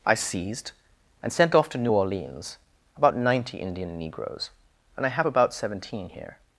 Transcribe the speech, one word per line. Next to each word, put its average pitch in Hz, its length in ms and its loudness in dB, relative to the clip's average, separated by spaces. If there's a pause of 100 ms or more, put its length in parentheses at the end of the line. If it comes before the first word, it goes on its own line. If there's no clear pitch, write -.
I 110 120 6
seized, - 560 -6 (500)
and - 120 -4
sent 165 240 4
off 151 140 6
to - 60 -6
New 120 160 2
Orleans, 92 680 -2 (380)
about 143 200 4
ninety 123 400 0
Indian 87 400 -6
negroes, - 540 -8 (440)
and 135 120 -2
I - 20 2
have 156 180 0
about 123 280 4
seventeen 101 560 -6
here. - 280 -14 (220)